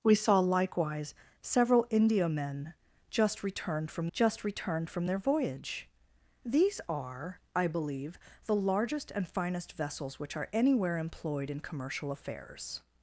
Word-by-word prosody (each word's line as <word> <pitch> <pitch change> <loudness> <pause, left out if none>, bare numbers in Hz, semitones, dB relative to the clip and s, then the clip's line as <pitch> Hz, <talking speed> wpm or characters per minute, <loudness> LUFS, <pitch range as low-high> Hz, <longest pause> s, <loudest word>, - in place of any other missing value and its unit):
We 220 -1 +9
saw 210 -2 +6
likewise 175 -5 +1 0.3
several 240 -1 +5
Indiamen 165 -10 +2 0.4
just 215 -4 +2
returned 155 -5 -3
from 165 0 -3
just 225 -1 +2
returned 165 -5 -2
from 175 0 -2
their 185 +2 +1
voyage. 270 - -1 0.6
These 330 - +3
are, 145 +3 -6
I 180 0 +3
believe, 150 -2 -4 0.3
the 215 - +3
largest 210 +9 0
and 200 -4 -2
finest 180 -2 -3
vessels 145 -3 -5
which 145 +1 -7
are 150 - -3
anywhere 220 -7 +4
employed 155 -3 -4
in 145 0 -5
commercial 140 -2 -5
affairs. 140 0 -8
175 Hz, 135 wpm, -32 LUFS, 150-215 Hz, 0.6 s, We